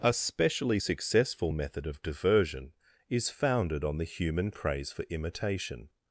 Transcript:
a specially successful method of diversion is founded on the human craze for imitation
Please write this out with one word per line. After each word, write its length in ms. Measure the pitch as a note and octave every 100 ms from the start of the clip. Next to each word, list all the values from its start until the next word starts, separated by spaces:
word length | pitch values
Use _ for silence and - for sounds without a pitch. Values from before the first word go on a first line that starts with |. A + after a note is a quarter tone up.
a 100 | A#2+
specially 640 | - - - D#3+ - B2+ G#2
successful 720 | - E2 - A2 B2+ - E2+
method 380 | D#2 C#2+ - D2+
of 160 | C#2+
diversion 720 | E2 D2 F2+ G#2+ E2 C2+ C2 _ _ _ _
is 220 | B2 -
founded 520 | - C#3 B2+ F2+ D2+
on 140 | D2+ D2+
the 80 |
human 460 | E2 - E2 D#2+ G2+
craze 400 | - D#2+ C#2+ C#2
for 140 | - -
imitation 800 | D#2+ E2 - G#2 F#2+ - B1 C#2+ _ _